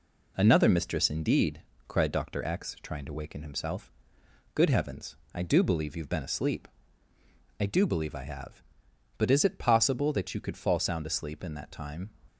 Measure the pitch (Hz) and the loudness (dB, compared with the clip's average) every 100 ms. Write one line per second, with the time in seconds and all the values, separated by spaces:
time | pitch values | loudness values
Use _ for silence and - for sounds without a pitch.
0 | _ _ _ - 104 170 160 87 - 80 | _ _ _ 4 6 6 6 4 2 -2
1 | - 80 80 143 85 76 - _ - - | 0 -2 2 2 2 -2 -20 _ -4 0
2 | 78 76 71 73 76 87 - - - 73 | 2 0 -2 -4 -4 -4 -8 -14 -10 -8
3 | 69 76 76 78 76 71 80 92 - _ | -6 -8 -8 -8 -8 -6 -4 -6 -8 _
4 | _ _ _ - _ - 165 110 71 69 | _ _ _ -20 _ 0 4 4 0 -8
5 | - - - - 87 156 156 82 76 82 | -12 -18 -10 -6 2 4 4 2 0 -6
6 | 76 82 67 - 143 120 - _ _ _ | -4 -4 -4 -4 -2 -2 -8 _ _ _
7 | _ _ _ _ _ _ 98 175 196 87 | _ _ _ _ _ _ 0 2 2 0
8 | 78 71 69 71 - - - - _ _ | -2 -6 -8 -8 -10 -16 -20 -20 _ _
9 | _ _ 107 139 131 - - 113 123 135 | _ _ 2 4 2 0 2 4 4 0
10 | 147 131 - 104 - - 95 85 - 85 | -2 -2 -4 -6 -6 -4 0 0 0 -4
11 | 78 - 76 76 87 73 - - 73 78 | -4 -6 -6 -8 -8 -8 -10 -10 -8 -8
12 | 98 _ - | -10 _ -20